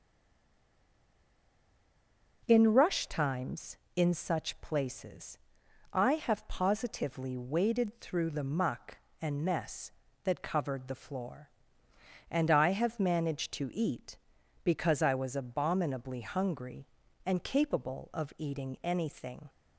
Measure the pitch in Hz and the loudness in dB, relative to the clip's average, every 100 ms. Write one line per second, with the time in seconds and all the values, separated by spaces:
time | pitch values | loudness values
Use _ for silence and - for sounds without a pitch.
0 | _ _ _ _ _ _ _ _ _ _ | _ _ _ _ _ _ _ _ _ _
1 | _ _ _ _ _ _ _ _ _ _ | _ _ _ _ _ _ _ _ _ _
2 | _ _ _ _ - 226 226 220 349 - | _ _ _ _ 6 8 8 8 6 2
3 | - - 143 127 127 156 - - _ - | -4 0 0 0 -4 -6 -8 -14 _ 2
4 | 175 170 - 165 - - - 151 135 - | 2 2 0 -2 -2 -12 -2 -2 0 -6
5 | 101 - - - _ _ _ - - 185 | -12 -12 -14 -14 _ _ _ -20 -4 0
6 | 214 311 - 208 - - 185 208 - - | 2 2 0 -2 -2 0 2 2 -2 -4
7 | 143 - 131 127 123 156 208 226 214 - | -4 -4 -6 -4 -2 2 2 2 -2 -4
8 | - 175 165 147 135 156 165 117 - - | -4 -2 0 -2 -2 0 0 -2 -12 -20
9 | _ _ 156 143 170 156 - - - - | _ _ -4 -2 0 -2 -2 -10 -10 -16
10 | _ _ - 175 - 156 139 139 127 131 | _ _ -2 -2 0 -2 -2 -6 -6 -10
11 | - 135 120 135 143 _ _ _ _ _ | -8 -8 -8 -12 -20 _ _ _ _ _
12 | - - - 170 160 151 156 196 233 - | -20 -20 -4 0 4 6 6 2 0 2
13 | 185 175 165 151 - - 139 - 220 120 | 2 2 0 -2 -6 -4 -6 0 -2 -2
14 | - - _ _ _ _ - 165 170 147 | -10 -20 _ _ _ _ -2 0 2 2
15 | 151 131 131 135 123 131 151 185 165 131 | 2 2 -2 -4 -4 -2 0 0 0 -2
16 | 131 123 113 185 196 151 127 135 135 _ | -6 -8 -4 -2 -2 -2 -8 -12 -16 _
17 | _ _ - 180 - 277 302 147 131 135 | _ _ -2 -2 0 0 2 0 -2 -8
18 | 135 - 147 - 151 135 135 131 175 180 | -8 -6 -6 -6 -6 -4 -6 -6 -2 -2
19 | 160 - 127 127 143 _ _ | -2 -6 -12 -12 -18 _ _